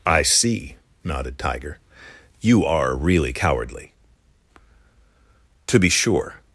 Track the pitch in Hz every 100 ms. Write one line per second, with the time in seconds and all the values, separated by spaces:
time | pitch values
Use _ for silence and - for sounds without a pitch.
0 | 90 82 78 - 120 110 64 - _ _
1 | 90 67 64 65 73 60 76 - _ -
2 | - - _ _ 113 117 71 80 65 64
3 | 80 90 71 65 87 65 57 57 - _
4 | _ _ _ _ _ - _ _ _ _
5 | _ _ _ _ _ _ - 113 90 -
6 | 117 85 - - _